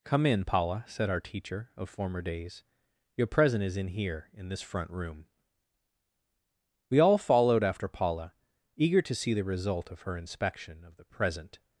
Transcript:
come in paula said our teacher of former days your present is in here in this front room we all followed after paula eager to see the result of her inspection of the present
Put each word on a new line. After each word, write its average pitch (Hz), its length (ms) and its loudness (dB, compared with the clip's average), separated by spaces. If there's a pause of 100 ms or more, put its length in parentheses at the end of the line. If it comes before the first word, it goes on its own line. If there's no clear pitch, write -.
come 143 220 2
in 107 200 4
paula 90 420 0
said 104 220 -2
our 90 120 0
teacher 101 560 -10
of 95 120 -8
former 92 320 -4
days 85 420 -8 (520)
your 120 120 2
present 123 360 4
is 95 140 -2
in 95 120 -4
here 90 440 -6
in 92 160 -12
this 95 120 -6
front 85 300 -6
room 82 360 -8 (1600)
we 131 100 4
all 190 180 6
followed 120 460 4
after 95 240 -2
paula 82 460 -4 (420)
eager 165 260 4
to 135 140 -4
see - 180 -2
the 104 100 0
result 92 480 -2
of - 100 -14
her 90 160 -6
inspection 85 680 -8
of 85 140 -20
the - 80 -20
present 82 540 -4 (220)